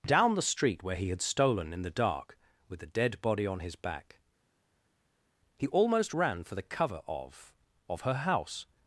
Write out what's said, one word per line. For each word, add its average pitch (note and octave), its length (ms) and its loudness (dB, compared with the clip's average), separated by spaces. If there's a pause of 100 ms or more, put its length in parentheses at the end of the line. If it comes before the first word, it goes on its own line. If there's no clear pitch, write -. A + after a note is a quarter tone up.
Down G3 260 6
the F#3+ 80 2
street - 400 0
where F#2 140 -2
he F#2 140 -2
had F2+ 120 -2
stolen G#2 520 2
in F2+ 100 -4
the F2 80 -4
dark F2 440 0 (320)
with F2 120 -10
the - 80 -12
dead A2+ 340 -2
body G#2 240 0
on F#2+ 140 -4
his E2+ 160 -8
back, - 440 -8 (1400)
he C#3 120 -2
almost A3 460 2
ran B2+ 300 0
for - 120 -10
the F#3+ 120 -8
cover B2 400 -2
of - 460 -10 (340)
of F2 140 -6
her C3 240 -2
house. D3+ 400 -2 (200)